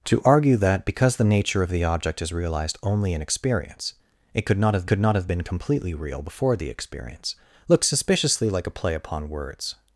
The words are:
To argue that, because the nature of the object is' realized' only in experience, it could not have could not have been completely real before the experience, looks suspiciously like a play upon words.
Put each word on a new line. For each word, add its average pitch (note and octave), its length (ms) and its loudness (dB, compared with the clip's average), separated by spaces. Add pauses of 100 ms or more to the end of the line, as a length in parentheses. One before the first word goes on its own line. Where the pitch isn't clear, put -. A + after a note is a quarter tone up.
To - 200 2
argue C#3 320 6
that, F#2+ 280 2
because - 300 2
the - 80 2
nature G2+ 380 4
of F2+ 80 0
the F2 140 0
object E2 380 -2
is' E2 120 -4
realized' E2 480 -4
only G2+ 320 0
in D#2 80 -2
experience, - 720 -4 (400)
it A2 120 -2
could G2+ 120 2
not G#2+ 160 2
have F#2 140 -2
could G2 120 2
not G#2+ 160 2
have F#2 140 0
been F2 140 -2
completely F#2 520 -4
real D2 280 -8
before B2 340 -2
the D#2 140 -6
experience, - 680 -10 (320)
looks - 200 4
suspiciously D3 600 0
like F#2 160 -2
a F2 60 -6
play F2 220 -2
upon D2+ 360 -6
words. C#2+ 460 -8 (200)